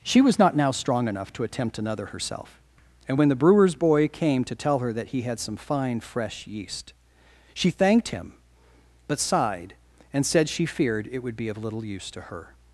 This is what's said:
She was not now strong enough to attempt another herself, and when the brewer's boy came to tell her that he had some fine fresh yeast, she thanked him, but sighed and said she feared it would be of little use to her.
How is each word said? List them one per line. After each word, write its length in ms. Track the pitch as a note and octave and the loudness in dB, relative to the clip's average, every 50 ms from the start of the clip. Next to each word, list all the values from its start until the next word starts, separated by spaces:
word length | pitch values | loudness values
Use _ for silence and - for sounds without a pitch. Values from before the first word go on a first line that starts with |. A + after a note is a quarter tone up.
| _ | _
She 180 | - - B3 | 4 4 6
was 180 | C4+ C4+ G3 - | 6 6 6 6
not 160 | G3 E3+ - | 4 4 4
now 160 | D3 C#3+ C3+ | 2 0 2
strong 360 | B2+ - - - B2+ A#2+ B2 | 0 -2 -2 0 0 0 0
enough 240 | A2+ G2 G2 G2 - - | -2 -4 -6 -8 -12 -8
to 100 | - A#2+ | -8 -6
attempt 340 | G#2 - - B2+ A2+ - | -6 -4 -4 -6 -4 -4
another 300 | - G#2+ A2 A2 G#2 G2+ | -6 -6 -6 -6 -6 -8
herself, 520 | - - F#2 - - - - - - - _ _ _ _ _ _ _ _ _ - | -10 -10 -10 -8 -8 -8 -10 -12 -16 -20 _ _ _ _ _ _ _ _ _ -6
and 120 | - C3+ C#3 | -4 0 2
when 100 | D3+ C#3+ | 4 4
the 80 | C#3 | 4
brewer's 380 | B2 C#3+ E3+ G3+ G#3 G3 F#3 D#3+ | 6 6 8 8 8 6 4 4
boy 340 | - E3+ E3 D3+ D3 D3+ D3 | 2 2 4 4 4 4 0
came 360 | - - E3+ D#3 C3+ B2+ B2 | 0 -2 0 2 2 0 0
to 100 | - B2 | -4 -6
tell 220 | - - D3+ C#3+ B2+ | -4 -2 0 0 0
her 140 | B2 A#2+ | -2 -4
that 160 | A2 A2+ G#2 - | -4 -6 -6 -4
he 140 | - C3 | -6 -6
had 180 | A2+ B2 A#2 - | -4 -4 -6 -6
some 160 | - - G#2+ | -8 -10 -10
fine 440 | G2 - - D3+ C#3 C3+ B2+ A#2+ A2+ | -12 -6 -4 -4 -2 -2 -2 -4 -6
fresh 460 | - - - A#2+ A2+ G#2 - - - | -8 -6 -6 -6 -6 -6 -8 -12 -14
yeast, 480 | G2+ G#2 G#2+ F#2+ - - - - - _ _ _ _ _ _ _ _ _ _ _ _ _ | -12 -12 -12 -10 -10 -12 -14 -14 -18 _ _ _ _ _ _ _ _ _ _ _ _ _
she 160 | - - F3+ | 0 0 0
thanked 380 | - - F#3+ F#3+ G#3+ A#3 - - | 2 4 4 6 6 4 2 0
him, 260 | - F#2 - - - _ _ _ _ _ _ _ _ _ _ _ _ _ _ - | -10 -10 -10 -14 -18 _ _ _ _ _ _ _ _ _ _ _ _ _ _ -6
but 120 | D3 - | -4 -4
sighed 540 | - - G3 E3+ C3 A2 G2 F2 E2+ F#2+ - _ _ _ _ _ - _ - | 0 0 2 2 2 0 -2 -6 -10 -16 -18 _ _ _ _ _ -20 _ -2
and 120 | C#3 C#3 | -2 -2
said 220 | - - E3+ D#3 D#3 | 4 4 2 2 2
she 180 | - - E3+ | 0 -2 -2
feared 420 | D3+ - - D#3 A#2+ A2 G#2+ G#2+ - | -2 0 0 0 0 0 -2 -4 -6
it 80 | B2 C3 | -10 -8
would 160 | B2 B2 A2+ | -8 -8 -8
be 120 | A2 A#2 A2 | -6 -6 -6
of 100 | G#2 G#2+ | -6 -6
little 260 | A2 A2 G#2+ A2+ A2+ | -6 -6 -6 -6 -8
use 260 | G#2 G2 F#2+ - - | -8 -10 -10 -12 -12
to 100 | - - | -14 -14
her. 320 | F2 - G2+ E2+ D#2+ - - _ _ _ | -14 -12 -14 -14 -14 -16 -20 _ _ _